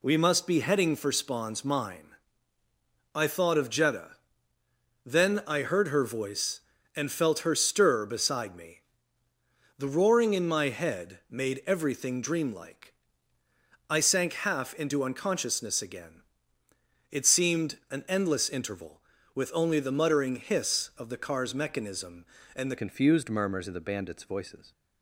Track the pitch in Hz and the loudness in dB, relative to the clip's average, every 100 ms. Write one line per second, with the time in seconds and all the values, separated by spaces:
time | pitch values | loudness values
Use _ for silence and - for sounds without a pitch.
0 | 131 160 170 165 - 165 127 202 170 143 | 2 4 4 2 2 0 2 2 2 0
1 | 143 - - 123 110 110 139 139 107 82 | 0 -2 -4 -6 -4 -6 -2 -2 -2 -10
2 | 76 - _ _ _ _ _ _ _ _ | -20 -20 _ _ _ _ _ _ _ _
3 | _ 151 151 151 175 160 123 113 156 104 | _ 0 0 2 4 4 2 4 4 2
4 | 82 - _ _ _ _ _ _ _ _ | -10 -20 _ _ _ _ _ _ _ _
5 | 123 151 190 202 - 147 120 180 180 147 | 0 2 4 2 -2 -4 0 0 2 0
6 | 123 117 101 101 - - _ _ _ - | 0 -4 -6 -4 -6 -6 _ _ _ -8
7 | 143 - 160 151 165 147 - - 185 117 | -6 0 0 2 0 0 0 4 4 4
8 | 104 113 - 131 107 90 82 - _ _ | -2 -2 -2 -2 -6 -12 -20 -20 _ _
9 | _ _ _ _ _ _ _ - 139 147 | _ _ _ _ _ _ _ -6 -2 4
10 | 202 233 226 196 175 156 143 - 165 98 | 6 6 6 2 2 2 0 0 -2 -2
11 | 87 95 _ 120 131 135 - 190 151 120 | -8 -16 _ -4 -2 -2 -2 0 0 -2
12 | 135 127 120 165 143 95 82 - - _ | -4 -4 -2 -2 -2 -6 -14 -20 -20 _
13 | _ _ _ _ _ _ _ _ _ 156 | _ _ _ _ _ _ _ _ _ 2
14 | - 185 175 - 208 156 123 - 147 143 | 4 2 0 -2 -2 -2 -4 -6 -2 0
15 | 131 127 196 180 120 - 110 - 95 92 | -2 -2 -2 -2 -2 -4 -4 -4 -6 -14
16 | 82 82 _ _ _ _ _ _ _ _ | -16 -20 _ _ _ _ _ _ _ _
17 | _ 147 135 - 175 165 156 - _ 135 | _ 0 4 4 4 2 0 -4 _ -8
18 | - 190 185 139 - 139 120 92 80 - | -2 0 2 2 0 -4 -6 -10 -12 -18
19 | _ _ _ - 127 165 165 156 135 139 | _ _ _ -6 -2 0 2 2 0 0
20 | 160 151 131 123 - 185 107 - - - | 4 4 2 -4 -2 -2 0 -2 -4 -12
21 | 117 123 - 135 127 131 147 143 104 95 | -10 -8 -4 -4 -2 -4 -4 -4 -6 -8
22 | 90 87 - - - - 131 123 104 - | -12 -16 -20 -20 -14 -6 -6 -4 -6 2
23 | 139 160 - 107 101 95 95 87 82 101 | 4 6 2 -2 0 -2 -6 -8 -4 -6
24 | 90 82 - 101 92 - - _ _ _ | -6 -10 -6 -6 -6 -16 -20 _ _ _